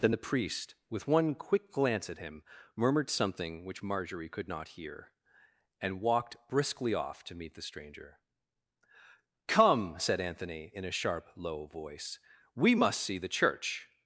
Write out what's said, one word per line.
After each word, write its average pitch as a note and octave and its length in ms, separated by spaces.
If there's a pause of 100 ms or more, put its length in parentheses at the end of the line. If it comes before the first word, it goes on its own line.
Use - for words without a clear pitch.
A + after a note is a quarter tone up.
Then A2 100
the A2 60
priest, - 580 (140)
with A2 180
one D#3 260
quick - 380
glance B2 360
at F2 120
him, D#2 240 (320)
murmured C3+ 320
something F2 560
which F#2 180
Marjorie F#2 460
could F#2+ 180
not D#2+ 300
hear, - 380 (680)
and F#2+ 220
walked A#2 340 (140)
briskly C3 420
off D2 320
to - 100
meet E2+ 200
the - 80
stranger." D2 560 (1300)
Come," A#2 500
said F#2 220
Anthony E2+ 540
in G2 100
a F2+ 60
sharp, E2+ 440
low D#2+ 300
voice," D2+ 540 (360)
we F#3+ 200
must A#2 260
see G2 160
the F2+ 120
church." - 600 (160)